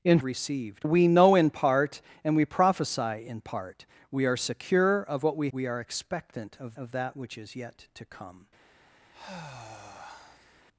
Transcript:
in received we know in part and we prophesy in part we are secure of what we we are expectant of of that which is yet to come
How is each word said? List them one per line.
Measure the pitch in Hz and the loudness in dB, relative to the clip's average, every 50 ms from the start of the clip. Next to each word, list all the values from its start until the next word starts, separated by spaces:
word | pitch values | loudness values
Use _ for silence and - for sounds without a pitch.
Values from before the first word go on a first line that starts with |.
| _ | _
in | 180 170 156 | 6 4 4
received | 131 131 123 - - - 143 135 120 104 101 - | 4 0 -8 -8 -8 -8 -6 -8 -8 -10 -12 -8
we | - 151 160 175 175 170 | -4 2 4 4 6 6
know | 170 170 180 196 196 | 8 8 8 8 8
in | 185 160 151 | 6 4 4
part | - - - 135 131 135 147 143 - - _ - - _ - | 2 0 0 2 2 2 0 -2 -4 -16 _ -20 -20 _ -2
and | 156 156 | 0 2
we | 156 151 | 2 0
prophesy | - - - 185 190 185 - 151 - - - 120 113 107 110 113 | 0 2 2 2 2 2 0 -4 -6 -4 -4 -4 -4 -6 -8 -10
in | 120 120 110 | -12 -14 -14
part | _ - - 107 92 92 - _ - _ _ _ _ _ | _ -10 -10 -10 -10 -10 -16 _ -20 _ _ _ _ _
we | - 135 131 | -2 0 0
are | 131 123 | 0 0
secure | 120 - - 120 _ - - 190 185 185 190 202 202 | -2 -4 -8 -8 _ -4 0 2 4 4 2 2 -2
of | 196 - 151 131 | -4 -6 -6 0
what | 139 156 143 | 0 0 0
we | 156 147 139 | 0 -4 -4
we | 127 131 131 | -4 -6 -6
are | 123 120 120 | -6 -6 -8
expectant | 113 - - - - _ 180 165 - _ - 123 110 101 - - | -8 -10 -12 -12 -10 _ -10 -10 -10 _ -14 -14 -14 -12 -14 -16
of | 139 117 110 | -16 -16 -14
of | 147 131 117 | -14 -14 -10
that | 123 131 127 127 127 | -8 -6 -6 -6 -8
which | 139 127 113 - 120 | -12 -14 -14 -14 -16
is | 107 101 - | -16 -16 -14
yet | 123 120 120 _ _ - _ _ | -14 -14 -16 _ _ -20 _ _
to | - 113 | -20 -20
come | _ - - 104 90 90 92 104 _ _ _ _ _ _ _ _ _ _ _ _ _ _ - - - 190 175 160 147 131 120 113 110 107 104 101 101 - - - - - - - - _ _ _ _ _ _ _ _ _ | _ -18 -18 -18 -18 -18 -20 -20 _ _ _ _ _ _ _ _ _ _ _ _ _ _ -20 -18 -16 -16 -16 -16 -18 -18 -18 -20 -20 -20 -20 -20 -20 -20 -20 -20 -20 -20 -20 -20 -20 _ _ _ _ _ _ _ _ _